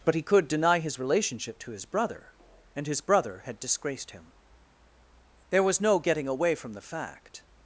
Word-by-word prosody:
But 160 - +3
he 165 - 0
could 195 +5 +4
deny 165 +3 +4
his 155 -6 -5
relationship 130 - -1
to 120 - -12
his 100 -4 -10
brother. - - -4 0.4
And 145 +1 -6
his 150 -1 -1
brother 195 0 +2
had 120 -5 -11
disgraced 130 +2 -2
him. - - -21 1.2
There 190 +1 +4
was 190 0 +3
no 210 -3 +4
getting 155 -5 0
away 160 +5 +1
from 120 -6 -12
the 100 - -14
fact. - - -11
150 Hz, 180 wpm, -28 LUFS, 130-175 Hz, 1.2 s, could